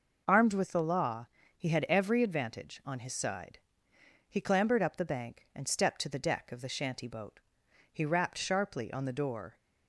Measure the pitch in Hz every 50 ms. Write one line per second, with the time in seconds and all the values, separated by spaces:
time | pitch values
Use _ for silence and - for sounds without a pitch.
0 | _ _ _ _ _ - 190 214 233 226 202 196 185 - - 175 160 160 175 185
1 | 156 123 110 113 123 _ _ _ _ _ _ _ - 165 165 156 139 - 170 196
2 | 190 196 233 240 240 208 165 151 123 113 - - - - - - _ 135 135 123
3 | 113 131 - - - 117 98 92 87 - - - _ _ _ _ _ _ _ _
4 | - - _ _ _ _ - 202 - - 196 185 208 220 247 233 185 151 - -
5 | 180 - 147 123 120 117 - - _ _ _ - 139 - - - 196 170 - -
6 | - 147 143 135 - 165 135 - - - 127 123 131 127 - - 143 131 123 -
7 | 127 120 - 110 104 - _ - _ _ _ _ _ _ _ _ _ _ _ -
8 | 156 147 165 175 180 - - - - - 190 190 202 196 - 139 113 98 - 135
9 | 135 131 123 139 147 139 120 110 92 110 - _ _ _ _ _ _